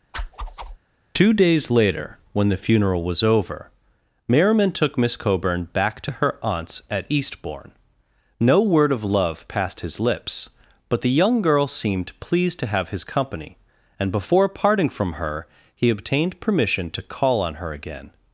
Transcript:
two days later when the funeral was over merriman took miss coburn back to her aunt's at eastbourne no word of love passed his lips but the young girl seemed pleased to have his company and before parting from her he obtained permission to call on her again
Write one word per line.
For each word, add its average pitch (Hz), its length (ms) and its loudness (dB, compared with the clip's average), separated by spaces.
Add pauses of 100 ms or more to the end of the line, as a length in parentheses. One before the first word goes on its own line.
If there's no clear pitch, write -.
(1160)
two 214 160 6
days 170 380 4
later 98 480 2 (160)
when 104 160 2
the 92 120 -2
funeral 98 400 2
was 85 200 -2
over 110 480 0 (580)
merriman 196 420 4
took 147 280 -2
miss 120 180 0
coburn 90 560 0
back 98 300 -2
to - 80 -8
her - 340 -2
aunt's 85 460 -4
at 98 180 -4
eastbourne - 640 -6 (680)
no 135 220 6
word 156 320 4
of 110 100 -2
love 95 460 0
passed 95 320 -4
his - 180 -6
lips - 520 -2 (400)
but 120 100 0
the 127 180 2
young 226 220 2
girl 147 280 2
seemed 95 520 -4
pleased 180 380 -2
to 123 80 -4
have 98 240 -2
his 95 120 -6
company 85 540 -6 (400)
and 98 140 -2
before 175 380 2
parting 202 400 0
from 92 240 -2
her 78 340 -6 (260)
he 120 160 0
obtained 139 520 -2
permission 107 500 -2
to - 200 -12
call 127 300 0
on 82 140 -2
her 82 160 -8
again 76 400 -12 (220)